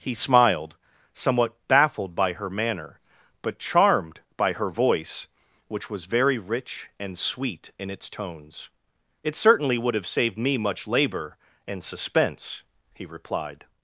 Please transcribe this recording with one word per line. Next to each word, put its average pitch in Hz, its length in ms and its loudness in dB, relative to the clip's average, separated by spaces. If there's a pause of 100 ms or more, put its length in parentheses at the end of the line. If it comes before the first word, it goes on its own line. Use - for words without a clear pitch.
He 127 140 -6
smiled, 107 580 4 (400)
somewhat 123 400 2 (140)
baffled 131 480 2
by 92 180 2
her 98 160 -6
manner, 95 500 -4 (440)
but 110 160 -6
charmed 151 640 2 (140)
by 98 180 0
her 98 180 -4
voice, 95 580 0 (400)
which 104 220 -8
was 92 160 -8
very 123 320 2
rich 107 500 -8 (100)
and 95 200 -8
sweet - 600 -6
in 98 120 -8
its - 200 -10
tones. 80 600 -12 (540)
"It 151 120 -4
certainly 151 420 4
would 117 180 0
have 98 120 -2
saved 117 300 0
me 135 180 0
much 107 320 -2
labor 101 480 0 (320)
and 98 160 -6
suspense," - 800 -2 (300)
he 92 120 -12
replied. 78 600 -8 (180)